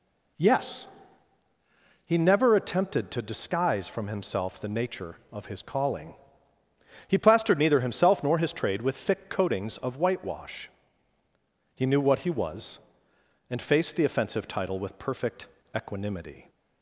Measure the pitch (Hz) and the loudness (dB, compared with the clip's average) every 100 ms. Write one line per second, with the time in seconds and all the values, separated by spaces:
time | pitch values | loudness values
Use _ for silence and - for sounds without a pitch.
0 | _ _ _ - 180 254 - - - - | _ _ _ 2 4 4 0 -10 -14 -20
1 | - _ _ _ _ _ _ _ _ _ | -20 _ _ _ _ _ _ _ _ _
2 | _ 165 165 202 247 208 - 180 196 127 | _ 2 4 6 6 4 2 -2 0 -2
3 | 101 123 107 110 - - 175 107 92 - | -2 -6 -6 -10 -4 -2 0 0 -2 -6
4 | 104 104 95 101 92 - 104 110 123 - | -6 -6 -4 -4 -4 -6 -6 -4 -4 -6
5 | 87 - _ 110 - 98 - 139 139 90 | -12 -14 _ -14 -10 -12 -8 -4 -2 -4
6 | 80 - _ _ _ _ _ _ _ - | -10 -20 _ _ _ _ _ _ _ -20
7 | - 190 214 220 226 160 156 147 123 - | -2 4 6 6 4 2 6 4 2 4
8 | 175 202 143 160 165 - 110 101 123 - | 4 4 2 0 0 -2 -2 0 -2 -2
9 | - 190 - - 180 101 107 - 127 127 | -2 -2 -2 0 0 0 -4 -6 -8 0
10 | 180 185 92 78 - - - _ _ _ | 0 0 -6 -10 -12 -14 -16 _ _ _
11 | _ _ _ _ _ _ _ _ 131 143 | _ _ _ _ _ _ _ _ 0 2
12 | 139 131 175 139 82 90 - - _ _ | 4 2 0 -2 -4 -6 -12 -16 _ _
13 | _ _ _ _ _ 120 - 147 165 - | _ _ _ _ _ -8 0 0 2 0
14 | 147 - 107 110 - - 92 95 95 - | 0 0 -2 -4 -4 -6 -4 -4 -6 -6
15 | - 127 120 - - _ _ 110 - 98 | -6 -4 -6 -6 -20 _ _ -8 -6 -6
16 | 104 92 78 67 - _ _ _ | -6 -6 -10 -16 -20 _ _ _